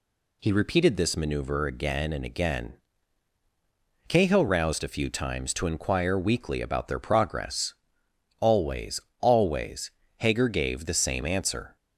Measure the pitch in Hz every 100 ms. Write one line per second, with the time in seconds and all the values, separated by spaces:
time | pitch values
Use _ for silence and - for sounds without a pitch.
0 | _ _ _ _ 107 101 101 170 165 92
1 | 82 - 76 73 67 71 76 64 73 69
2 | 78 76 62 - 85 65 58 - _ _
3 | _ _ _ _ _ _ _ _ _ _
4 | _ 165 185 202 123 90 80 76 73 -
5 | 67 - 67 64 65 - 85 80 - 92
6 | 90 95 90 120 - 65 58 64 - 65
7 | - 107 95 - 50 - - _ _ _
8 | _ _ _ _ 113 107 76 64 53 -
9 | _ _ 120 117 95 67 57 - - _
10 | _ _ 117 110 127 92 65 65 80 82
11 | - 64 71 95 - 62 - _ _